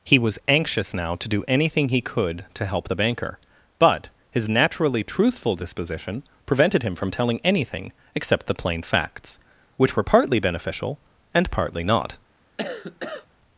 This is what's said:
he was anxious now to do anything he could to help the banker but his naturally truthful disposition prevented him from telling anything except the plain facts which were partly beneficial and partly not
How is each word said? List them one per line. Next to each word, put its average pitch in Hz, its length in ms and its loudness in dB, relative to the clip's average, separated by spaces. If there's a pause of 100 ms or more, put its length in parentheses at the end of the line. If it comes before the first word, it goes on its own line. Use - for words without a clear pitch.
he - 140 6
was 113 300 2
anxious 139 460 0
now 85 220 -2
to 107 140 -10
do 104 180 0
anything 147 420 0
he 123 120 0
could 90 440 -4 (100)
to 110 100 -4
help 95 240 -4
the - 80 -2
banker 107 420 -2 (400)
but 139 320 4 (220)
his 110 160 0
naturally 123 560 2
truthful 196 520 0
disposition 87 680 -6 (220)
prevented 143 380 2
him 95 120 -2
from 95 140 -2
telling 120 340 0
anything 147 480 0 (240)
except - 300 0
the - 80 -2
plain 85 280 -2
facts - 580 -2 (360)
which 131 200 4
were 110 80 2
partly 147 360 4
beneficial 95 600 -4 (340)
and 180 180 2
partly 85 320 -2
not 92 340 0 (1400)